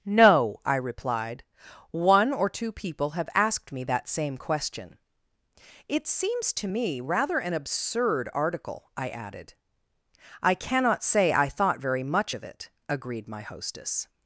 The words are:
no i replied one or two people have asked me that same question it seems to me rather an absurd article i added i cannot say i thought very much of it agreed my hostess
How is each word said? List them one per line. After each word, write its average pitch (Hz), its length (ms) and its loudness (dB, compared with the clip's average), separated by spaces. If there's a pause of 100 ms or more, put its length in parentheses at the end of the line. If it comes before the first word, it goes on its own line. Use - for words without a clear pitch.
no 196 600 8
i 139 100 4
replied 123 680 -4 (480)
one 196 420 6
or 196 160 0
two 226 220 -6
people 151 400 -4
have 160 240 -4
asked 214 360 0
me 131 120 -8
that 127 240 -2
same 143 300 -4
question 123 600 -6 (920)
it 302 200 -2
seems 466 460 -2
to - 140 -4
me 190 340 -2
rather 226 380 -2
an 180 160 -2
absurd 160 800 -2
article 151 640 -4
i 131 140 -4
added 101 440 -12 (880)
i 185 120 4
cannot 254 500 0
say 190 300 2
i 139 160 4
thought 190 300 0
very 131 240 -2
much 156 320 -2
of 117 100 -8
it - 260 -16 (200)
agreed 123 380 -6
my 107 140 -10
hostess - 680 -10 (180)